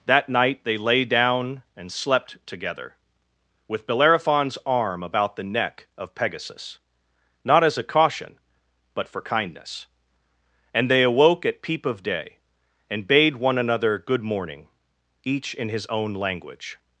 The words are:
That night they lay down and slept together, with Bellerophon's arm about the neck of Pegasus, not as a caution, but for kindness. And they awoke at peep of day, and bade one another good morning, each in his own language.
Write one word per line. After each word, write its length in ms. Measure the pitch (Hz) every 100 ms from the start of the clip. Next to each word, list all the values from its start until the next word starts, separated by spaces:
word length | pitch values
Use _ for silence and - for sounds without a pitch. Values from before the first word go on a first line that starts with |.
That 240 | - 139 -
night 320 | 127 127 135
they 140 | 117 110
lay 280 | 110 127
down 560 | 120 120 123 127 123 135 _ -
and 140 | 90
slept 460 | - 143 131 - -
together, 500 | - 92 92 80 64 _ _ _ _ _ _ _ _
with 200 | 110 -
Bellerophon's 720 | 120 151 165 160 147 139 -
arm 380 | - 127 107 90
about 320 | 87 110 104
the 80 | -
neck 440 | 98 113 95 - - -
of 180 | 92
Pegasus, 640 | - 113 78 - - - - _ _ _ _ _ _
not 180 | 123 156
as 140 | 160 -
a 60 |
caution, 520 | - 156 160 - - _ _ _ _ _ _
but 140 | - 98
for 140 | 98
kindness. 640 | - 113 98 73 - - - _ _ _ _ _ _ _ _
And 160 | - 120
they 140 | 131
awoke 420 | 127 120 156 175
at 160 | 120 -
peep 240 | - 160
of 180 | 135 107
day, 340 | 104 87 - _ _ _ _ _ _
and 180 | 110 95
bade 300 | 139 156 131
one 200 | 127 127
another 400 | 120 117 113 101
good 180 | - 127
morning, 420 | 110 101 87 73 - _ _ _ _ _
each 300 | 131 139 -
in 160 | - 110
his 160 | 110
own 280 | 98 110 107
language. 640 | 98 98 90 76 67 - - _ _